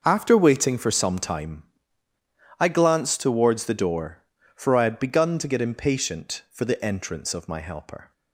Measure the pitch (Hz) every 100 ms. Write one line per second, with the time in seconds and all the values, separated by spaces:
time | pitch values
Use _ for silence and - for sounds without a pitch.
0 | 160 208 - 233 170 135 139 123 117 -
1 | 95 92 - 80 78 76 _ _ _ _
2 | _ _ _ _ _ - 175 170 165 160
3 | 123 - 135 117 117 113 - 107 95 82
4 | 78 - _ _ _ - - 123 117 113
5 | 135 160 165 165 147 127 120 117 147 131
6 | - 82 80 - _ - 117 123 110 95
7 | - 82 - 90 - 80 82 78 - -
8 | - _ _